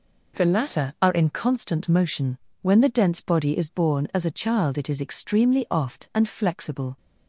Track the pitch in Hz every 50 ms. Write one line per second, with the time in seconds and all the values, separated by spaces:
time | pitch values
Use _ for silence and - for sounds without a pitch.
0 | _ _ _ _ _ _ _ - 180 175 175 208 269 - - 156 139 139 - _
1 | - 185 175 175 160 151 - - - 247 262 240 - - 165 156 - - 165 180
2 | 180 160 - - 135 131 127 - - - - _ - 185 196 220 254 277 - 247
3 | 202 175 170 - - - 170 160 147 143 147 - 170 156 _ 180 170 156 147 139
4 | 143 - - 185 165 170 - - - 226 233 220 175 143 131 147 135 - 143 135
5 | 143 - - - - - 208 214 240 247 254 269 254 _ - 165 135 127 - -
6 | - _ _ 220 220 - - - 214 185 165 - - - 139 - 135 127 135 _
7 | _ _ _ _ _